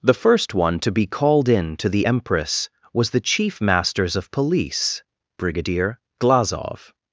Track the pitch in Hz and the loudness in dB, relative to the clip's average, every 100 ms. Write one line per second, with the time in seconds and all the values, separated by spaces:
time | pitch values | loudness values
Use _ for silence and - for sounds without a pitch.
0 | 120 123 226 233 - 98 82 85 117 98 | 2 4 4 2 2 0 0 0 -2 0
1 | 101 - 147 151 123 110 82 80 104 101 | -2 0 2 4 4 2 0 -4 -2 0
2 | 107 123 - 87 76 - - _ _ 113 | 2 0 0 -2 -2 -6 -8 _ _ -4
3 | 117 123 - - 214 - 104 90 87 - | 0 -2 -2 -2 -2 -2 0 2 0 -2
4 | 90 95 - - 143 175 73 - - - | -2 -2 -4 -4 0 0 -2 -4 -6 -8
5 | _ _ _ - 90 82 85 87 95 120 | _ _ _ -6 -4 -2 -2 -2 -2 -4
6 | _ _ 123 131 107 78 - - - _ | _ _ 2 2 2 -4 -8 -10 -16 _
7 | _ | _